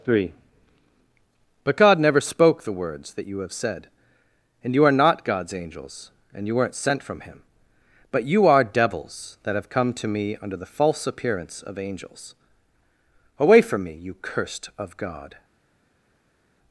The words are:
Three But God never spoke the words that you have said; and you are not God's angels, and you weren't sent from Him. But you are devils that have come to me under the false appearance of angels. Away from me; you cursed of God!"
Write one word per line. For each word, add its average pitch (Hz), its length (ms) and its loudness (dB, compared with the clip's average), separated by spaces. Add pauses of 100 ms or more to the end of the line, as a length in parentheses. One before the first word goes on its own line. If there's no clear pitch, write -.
Three 101 300 2 (1300)
But 143 140 -2
God 202 220 8
never 151 220 4
spoke - 420 2
the 110 80 -8
words 82 420 -8
that - 140 -10
you 98 120 -8
have 92 140 -8
said; 92 320 -8 (760)
and 123 100 -4
you 143 100 4
are 147 80 6
not 143 320 2
God's 95 300 -4
angels, 80 560 -14 (240)
and 101 140 -8
you 110 80 -4
weren't 123 180 0
sent 139 300 -4
from - 200 -12
Him. 69 200 -20 (720)
But 120 120 -2
you 190 220 4
are 139 160 8
devils 101 800 -4
that 104 140 -4
have 104 120 -6
come 123 260 0
to 117 120 -8
me 104 340 -4
under 98 140 -8
the 87 120 -12
false - 380 0
appearance 104 580 -6
of 98 160 -12
angels. - 580 -12 (1000)
Away 208 220 8
from 113 220 -4
me; 80 160 -12
you 90 160 -12
cursed - 640 -8
of 98 180 -10
God!" 78 420 -12 (1300)